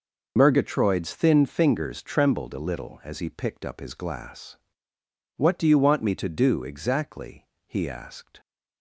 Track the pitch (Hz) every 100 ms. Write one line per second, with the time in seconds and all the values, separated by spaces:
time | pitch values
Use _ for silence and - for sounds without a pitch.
0 | _ _ _ 117 143 131 - - 107 92
1 | 85 - 165 151 139 - 160 104 71 60
2 | - - 143 101 64 67 82 85 60 -
3 | 73 78 82 - 120 - 76 - 65 -
4 | 87 65 55 - - - _ _ _ _
5 | _ _ _ - 147 160 160 151 139 147
6 | 110 95 92 80 131 82 64 71 92 135
7 | 151 - 60 - _ _ _ 101 78 62
8 | - - _ - _ _ _ _